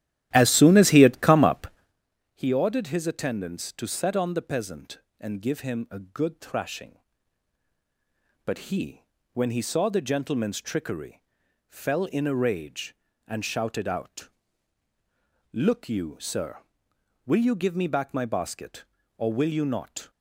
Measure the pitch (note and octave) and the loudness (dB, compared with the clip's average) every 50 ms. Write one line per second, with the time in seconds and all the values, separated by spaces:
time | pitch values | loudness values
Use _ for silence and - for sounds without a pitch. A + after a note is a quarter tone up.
0 | _ _ _ _ _ _ - B2+ B2 - - - D3 D#3+ F#3 G#3 F#3+ - D3+ C#3+ | _ _ _ _ _ _ 6 6 6 6 6 8 8 10 10 8 8 8 10 10
1 | C3+ B2 - - - - D#3 D#3 B2+ E2+ C#2 - - - _ _ _ _ _ _ | 10 10 8 4 6 6 8 8 6 4 4 0 -8 -20 _ _ _ _ _ _
2 | _ _ _ _ _ _ _ _ - C3 B2+ C3 E3 A3 G#3+ C4 G#3 C#3 D3+ F3 | _ _ _ _ _ _ _ _ -2 0 0 2 0 0 -2 -4 -6 -4 -6 -4
3 | D#3 E3 D#3 - - C#3 A#2 G#2 F#2 E2+ F2 E2+ - - - - A#2 G#2 - - | -4 -6 -6 -4 -6 -4 -4 -4 -6 -8 -8 -10 -12 -14 -10 -10 -8 -8 -4 -2
4 | - F#3 G3 G3 F3+ F3 F3 E3+ - - D3+ B2+ G#2+ F#2+ E2+ D2 - - - - | -2 -2 0 -2 -2 -2 -4 -6 -6 -4 -6 -6 -6 -6 -12 -16 -16 -18 -20 -20
5 | _ _ _ _ - G#2+ G#2 G2 F#2+ B2 D3 - - C3 A#2+ A#2 A2+ _ - G2+ | _ _ _ _ -8 -8 -8 -6 -4 -4 -6 -4 -6 -8 -6 -8 -8 _ -12 -16
6 | F#2+ F#2 _ - D3+ E3 D#3 _ - - - A#2 F#2 - - - - - - _ | -16 -14 _ -4 -4 -4 -4 _ -14 -6 -6 -6 -6 -6 -12 -14 -16 -18 -20 _
7 | _ _ _ _ _ _ _ _ _ _ _ _ _ _ _ _ _ _ _ _ | _ _ _ _ _ _ _ _ _ _ _ _ _ _ _ _ _ _ _ _
8 | _ _ _ _ _ _ _ _ _ - G2 - - - F#3+ F#3+ E2 C#2 - - | _ _ _ _ _ _ _ _ _ -6 -6 -6 -6 -4 -4 -4 -4 -6 -10 -20
9 | _ _ _ _ _ _ _ B2 B2 A#2+ A#2 A#2+ A2 - - D#3+ F#3 A3+ G3 G3 | _ _ _ _ _ _ _ -4 -2 -2 -2 -4 -4 -2 -2 0 0 0 -2 -4
10 | C#3 B2 C#3 C#3 C3+ - D3+ B2 A2 G#2 F#2+ - - - - D#3+ - - G2+ D#2 | -2 -2 -4 -4 -2 -2 -2 -2 -2 -2 -4 -8 -10 -6 -6 -6 -6 -6 -8 -8
11 | D2 A#1+ - _ _ _ _ _ _ _ _ _ _ _ - - - C#3 C#3 E3+ | -10 -14 -18 _ _ _ _ _ _ _ _ _ _ _ -20 -8 -4 -4 -2 -2
12 | G3 - - C#3+ D3 D3 C#3 B2 B2 A#2+ G#2 E2 D2+ C#2+ - - - - _ _ | -4 -4 -4 -4 -4 -2 -2 0 0 0 -2 -4 -8 -12 -14 -14 -14 -14 _ _
13 | _ _ _ _ _ - A2 A2 G#2+ - - B2 A2+ A2+ - A#2 G2 G2 F2+ E2 | _ _ _ _ _ -10 -8 -8 -8 -6 -4 -4 -4 -4 -4 -6 -4 -4 -6 -6
14 | C2 - _ - - _ _ _ _ _ _ _ _ _ _ _ _ _ _ _ | -8 -12 _ -20 -20 _ _ _ _ _ _ _ _ _ _ _ _ _ _ _
15 | _ _ _ _ _ _ _ _ _ _ - A2 C#3+ A3 A#3+ - - - A#2 G2 | _ _ _ _ _ _ _ _ _ _ -6 0 0 0 0 -2 -4 -6 -4 -4
16 | E2+ D#2 C#2+ - - - - G#2 E2+ C2+ - - _ _ _ _ _ _ _ _ | -4 -6 -10 -12 -12 -6 -6 -6 -6 -6 -10 -18 _ _ _ _ _ _ _ _
17 | _ _ _ _ _ B2 D3+ A3+ A#3 B3+ A#3+ F3 F3 G3 E3 F3+ F3+ D#3+ C#3+ C#3 | _ _ _ _ _ -2 0 2 2 0 -2 -2 -4 -4 -2 -2 -4 -2 -2 -4
18 | C#3 - - C3 B2 A2+ A2 F#2+ E2 - - - - - - - - _ _ _ | -4 -4 -4 -4 -4 -2 -2 -4 -4 -4 -10 -14 -16 -18 -18 -20 -20 _ _ _
19 | _ _ _ - A2+ A2+ A2 A#2 D3 E3 D#3 D#3 D3+ C#3 B2 G2 - - _ - | _ _ _ -4 -4 -2 0 0 -2 0 0 -2 -2 -2 -4 -4 -6 -10 _ -18
20 | - - _ _ | -18 -18 _ _